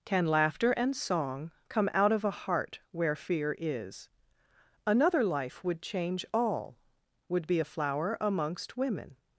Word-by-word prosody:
Can 185 -4 +2
laughter 155 +9 +4
and 250 +2 +1
song 155 - -2 0.2
come 210 -3 +2
out 200 +2 +6
of 220 -1 +2
a 205 - +2
heart 180 -3 -3
where 165 -3 0
fear 150 -1 -2
is? 125 - -6 0.8
Another 275 - +5
life 145 - -2
would 175 -2 -2
change 180 -1 -3
all; 230 0 0 0.5
would 175 -2 -1
be 175 -2 +3
a 160 - +1
flower 150 +7 -2
amongst 180 0 -2
women." 240 - -3
175 Hz, 145 wpm, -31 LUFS, 155-210 Hz, 0.8 s, out